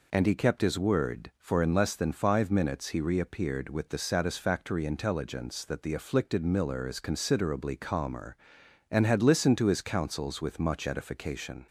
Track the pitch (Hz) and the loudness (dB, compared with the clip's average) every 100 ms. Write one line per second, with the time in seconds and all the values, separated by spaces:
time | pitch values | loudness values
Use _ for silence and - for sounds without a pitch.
0 | _ 98 95 92 123 - 98 90 98 92 | _ 2 2 4 2 2 0 0 2 2
1 | 65 58 57 _ - 90 82 90 104 - | 0 -4 -14 _ 0 2 4 4 2 0
2 | 85 76 104 107 95 101 76 - - 85 | -2 0 2 2 2 2 2 -2 -4 -2
3 | 76 90 87 - 80 67 67 73 - 73 | 0 0 -2 -4 -4 -2 -4 -6 -6 -6
4 | - 92 87 - 98 87 - 90 76 78 | 0 0 0 -2 -2 -2 -2 -2 -2 -2
5 | 110 82 67 64 62 - - 76 80 78 | -2 -2 -4 -8 -8 -10 -8 -6 -4 -6
6 | - 131 - 101 82 98 76 65 65 - | 0 0 2 0 2 2 0 -2 -6 -6
7 | - 76 - 120 85 69 71 65 - 87 | -6 -4 0 0 0 -2 -4 -6 -4 -2
8 | 67 62 58 - - - - _ _ 110 | -2 -6 -12 -18 -20 -20 -20 _ _ 2
9 | 110 113 123 160 143 117 110 87 - 98 | 4 6 6 6 4 6 4 2 0 -2
10 | 76 - 69 - 76 - 82 73 71 65 | -2 -4 -6 -4 -6 0 0 0 -4 -6
11 | - 67 78 67 - 64 64 | -6 -8 -8 -8 -10 -12 -14